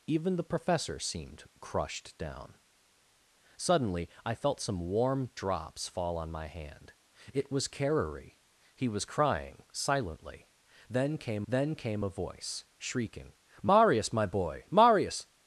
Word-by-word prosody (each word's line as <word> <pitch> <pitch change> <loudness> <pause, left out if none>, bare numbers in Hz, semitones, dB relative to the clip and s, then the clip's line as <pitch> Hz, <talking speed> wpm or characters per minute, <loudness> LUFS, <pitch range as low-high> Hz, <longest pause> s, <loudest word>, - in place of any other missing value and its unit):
Even 165 +5 +1
the 170 - -1
professor 165 -1 -1
seemed - - -6
crushed - - -5
down. - - -11 1.0
Suddenly, 95 - +2 0.2
I 115 0 -1
felt 140 +5 -1
some 95 - -2
warm 120 +9 +1
drops 95 -4 -4
fall 85 -2 -4
on 80 -1 -6
my 80 -1 -8
hand. 75 -1 -15 0.4
It 140 0 -2
was 140 -1 +1
Carrory... 140 - -2 0.4
He 130 - -2
was 105 -4 -2
crying, 70 -1 0
silently. 135 - -2 0.4
Then 140 +6 0
came 105 -3 -4
then 140 +6 0
came 110 -7 -4
a 100 - -1
voice, - - -6 0.2
shrieking: 115 -7 -5 0.3
"Marius! 215 +3 +7
my 110 -2 +2
boy, 90 - -3
Marius!" - - +7
115 Hz, 130 wpm, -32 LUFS, 90-145 Hz, 1.0 s, Marius